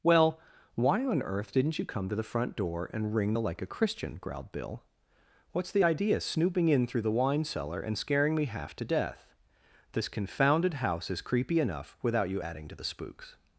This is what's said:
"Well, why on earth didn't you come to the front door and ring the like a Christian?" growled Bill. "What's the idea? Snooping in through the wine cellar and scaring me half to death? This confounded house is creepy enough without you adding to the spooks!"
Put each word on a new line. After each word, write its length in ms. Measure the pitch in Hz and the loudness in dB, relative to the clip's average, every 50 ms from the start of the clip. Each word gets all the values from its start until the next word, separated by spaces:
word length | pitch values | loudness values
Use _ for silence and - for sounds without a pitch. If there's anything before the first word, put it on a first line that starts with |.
| - | 6
"Well, 360 | 170 170 165 160 160 160 - - - - - - _ _ | 6 8 8 8 6 4 -4 -18 -20 -20 -20 -20 _ _
why 320 | - 120 131 165 226 269 | 2 2 2 2 2 0
on 160 | 277 208 143 | 0 0 0
earth 300 | - - 95 101 104 - | 0 0 -2 -2 -4 2
didn't 260 | - 131 131 156 165 | 2 2 2 2 0
you 80 | - 196 | -2 -4
come 240 | - - 104 95 185 | -4 -4 -4 -2 0
to 60 | 104 | -2
the 140 | 104 110 - | -2 -4 -2
front 260 | - 117 120 - - | -2 -2 -2 0 -2
door 340 | - 98 85 85 85 87 - | -2 -2 -2 -2 -4 -4 -4
and 220 | - 110 107 107 107 | -4 -4 -2 0 0
ring 220 | 110 101 104 110 | 0 2 2 0
the 80 | 117 | 0
like 200 | 117 92 80 - | 0 -2 -2 -4
a 40 | - | -8
Christian?" 500 | - - - 220 202 - - - 73 - | -10 -2 -2 -2 -2 -2 -6 -8 -8 -8
growled 380 | 87 - - - 69 - - - | -8 -8 -8 -8 -8 -10 -8 -8
Bill. 280 | 73 60 - 104 127 _ _ _ _ _ _ _ _ _ _ _ _ _ _ | -8 -6 -6 -8 -12 _ _ _ _ _ _ _ _ _ _ _ _ _ _
"What's 220 | - 175 175 - - | -6 -6 -6 0 2
the 100 | 202 | 4
idea? 380 | 175 170 165 151 202 220 165 87 | 4 4 4 2 2 2 2 0
Snooping 480 | - - - 156 160 185 180 185 170 | 0 -2 0 2 0 2 2 2 4
in 180 | 160 151 131 123 | 4 4 4 2
through 160 | 117 - 120 | 2 0 0
the 160 | 104 110 110 | 0 2 2
wine 260 | 117 127 135 143 151 156 | 2 2 2 2 0 -2
cellar 360 | - - 80 73 76 82 92 | -2 -4 -4 -4 -4 -4 -4
and 180 | - 110 107 | -2 -2 -4
scaring 380 | - - - 139 143 147 151 160 | -4 -2 0 0 2 2 2 2
me 100 | 151 151 | 0 -2
half 300 | 123 104 95 73 - - | -2 -4 -6 -8 -8 -8
to 80 | - 120 | -8 -4
death? 500 | 117 160 151 104 73 - - - _ _ _ _ _ _ _ _ _ _ - _ _ - | -2 0 0 0 -2 -6 -12 -20 _ _ _ _ _ _ _ _ _ _ -20 _ _ -4
This 140 | 113 104 | -4 -4
confounded 680 | - - 110 101 - - - 135 139 151 165 175 180 165 | -2 -4 -4 -4 -4 0 2 4 4 4 4 2 0 0
house 360 | 127 127 107 110 117 - - | 0 0 0 0 -2 -2 -4
is 100 | 95 - | -6 -6
creepy 380 | - - - 120 127 - 165 | -2 0 0 0 0 2 0
enough 400 | 165 147 104 80 71 - - - _ - | 0 2 0 -2 -4 -8 -10 -12 _ -2
without 260 | 120 113 113 98 92 | 0 2 2 0 0
you 100 | 95 98 | -2 -4
adding 260 | 85 82 85 78 78 | -4 -6 -8 -8 -10
to 80 | 78 - | -12 -12
the 80 | - - | -8 -8
spooks!" 540 | - - - 69 50 - - - - - _ _ _ _ | -10 -8 -8 -10 -10 -10 -14 -18 -20 -20 _ _ _ _